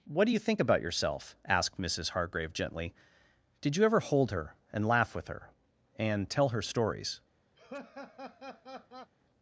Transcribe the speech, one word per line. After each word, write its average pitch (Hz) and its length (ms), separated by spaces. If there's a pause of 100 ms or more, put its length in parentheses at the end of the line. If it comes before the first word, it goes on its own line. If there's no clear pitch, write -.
"What 165 200
do 240 60
you 220 100
think 220 220
about 113 200
yourself?" 78 560 (100)
asked 90 340
Missus 85 300
Hargrave 85 440
gently. 85 400 (680)
"Did 147 140
you 202 80
ever 220 160
hold 139 300
her 78 240 (180)
and 104 160
laugh 117 280
with - 120
her, - 220 (480)
and 104 320
tell 139 200
her 107 120
stories?" - 580 (2250)